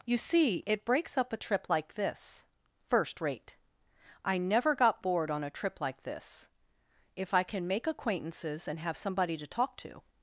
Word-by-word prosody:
"You 240 0 +2
see 290 - +4
it 215 0 0
breaks 265 +7 +2
up 255 -2 +1
a 225 - -2
trip 205 -3 -2
like 155 0 0
this, 205 -2 -4 0.4
first - - +2
rate. - - -4 0.7
I 190 -1 +2
never 220 +12 +4
got 240 -6 +5
bored 175 -4 +1
on 150 -1 -1
a 145 - -5
trip 195 -1 -4
like 135 -2 -3
this, - - -10 0.7
if 190 +1 -5
I 185 -1 +7
can 185 -2 -4
make 195 +5 0
acquaintances 165 - -3
and 150 +2 -4
have 165 0 -3
somebody 185 -4 0
to 150 -1 -9
talk 250 - 0
to. - - -13
190 Hz, 180 wpm, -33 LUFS, 165-235 Hz, 0.7 s, I